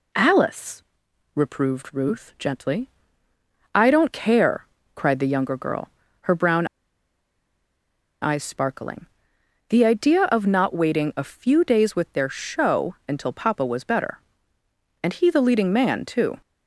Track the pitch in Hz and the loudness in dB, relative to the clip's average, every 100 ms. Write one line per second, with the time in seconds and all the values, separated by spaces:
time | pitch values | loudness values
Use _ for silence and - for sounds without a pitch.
0 | _ - 247 370 - - - - _ _ | _ 0 4 4 2 -4 -16 -18 _ _
1 | _ _ _ - 147 - 135 131 - 135 | _ _ _ -4 -2 0 -2 -2 -8 -4
2 | 135 233 - _ 147 135 - 170 262 _ | -4 -4 -10 _ -6 -4 -4 -4 -6 _
3 | _ _ _ _ _ _ _ 202 240 302 | _ _ _ _ _ _ _ 2 4 4
4 | 330 - - 233 165 - _ _ _ - | 2 -2 2 4 2 0 _ _ _ -2
5 | 151 135 135 135 135 131 - 113 - _ | 0 0 0 -2 -2 -6 -6 -6 -8 _
6 | _ _ - 175 175 165 170 _ _ _ | _ _ -2 0 0 0 -2 _ _ _
7 | _ _ _ _ _ _ _ _ _ _ | _ _ _ _ _ _ _ _ _ _
8 | _ _ 139 147 - - 135 - - - | _ _ -2 -2 -6 -4 -4 -4 -12 -12
9 | 165 _ _ _ _ _ _ 233 226 226 | -18 _ _ _ _ _ _ 2 4 2
10 | 294 349 392 226 196 190 185 165 160 156 | 2 2 2 0 2 2 0 0 0 0
11 | 151 - 139 - 247 302 349 220 214 - | -2 -6 -10 -6 0 2 2 2 2 -2
12 | 170 - 135 - - - 254 120 71 - | -4 -2 -4 -6 -8 -2 0 0 -2 -8
13 | - 143 131 - 226 214 131 120 - 226 | -8 -6 -6 -4 -4 -2 -4 -4 -2 -4
14 | - - _ _ _ _ _ _ _ _ | -4 -10 _ _ _ _ _ _ _ _
15 | 175 - 349 311 247 240 185 214 233 110 | -6 0 2 4 2 2 2 2 0 -2
16 | - - 165 - _ _ | -4 -2 -2 -4 _ _